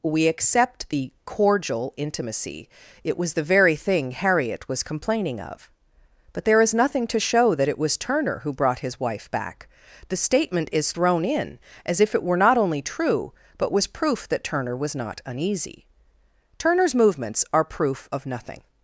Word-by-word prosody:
We 160 0 +2
accept 245 +9 +2
the 135 -4 -4
"cordial 205 - 0
intimacy" 145 -7 -5 0.3
it - - -3
was 175 -3 -2
the 165 - 0
very 185 0 +6
thing 155 -5 -1
Harriet 170 - 0
was 130 -2 -1
complaining 165 - -3
of - - -14 0.6
but - - -8
there 220 0 +7
is 225 0 +4
nothing 245 +2 +2
to 230 0 -1
show 235 +2 +4
that 135 -3 +1
it 145 - -1
was 155 0 +1
Turner 280 +3 -2
who 150 -1 -5
brought 130 -2 0
his 125 0 -8
wife 115 -5 -5
back. - - -6 0.4
The 185 - -4
statement 185 - +1
is 155 -1 +1
thrown 175 0 +1
in 300 +2 -3 0.2
as 175 +3 0
if 215 0 +4
it - - -5
were 180 0 0
not 230 +7 +6
only 165 -11 +1
true, 330 - -2 0.2
but - - -2
was 200 -1 +3
proof 300 - -2
that - - -3
Turner 130 -5 -3
was 145 +3 -4
not 120 -7 -7
uneasy. 160 +8 -5 0.7
Turner's 340 -4 +3
movements 150 - +3
are 160 +1 +5
proof 140 -4 -4
of 140 -1 -6
nothing. 125 -4 -10
170 Hz, 175 wpm, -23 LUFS, 140-220 Hz, 0.7 s, there